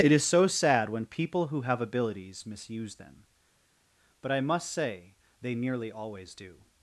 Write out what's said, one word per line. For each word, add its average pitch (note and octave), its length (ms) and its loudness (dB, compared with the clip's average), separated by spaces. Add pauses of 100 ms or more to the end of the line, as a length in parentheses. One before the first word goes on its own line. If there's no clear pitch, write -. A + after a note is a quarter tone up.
It D3 100 8
is D3+ 120 8
so F3+ 240 6
sad C3 420 4
when A2 160 -4
people E3 440 -2
who D3 120 -4
have B2 180 0
abilities G#2 680 -4
misuse A2 480 -10
them, - 300 -20 (960)
but C3 80 -4
I C3+ 100 2
must D#3+ 320 -2
say G2 400 -4 (300)
they B2 100 -4
nearly A#2+ 380 -4
always G#2 420 -12
do. F#2 220 -18 (280)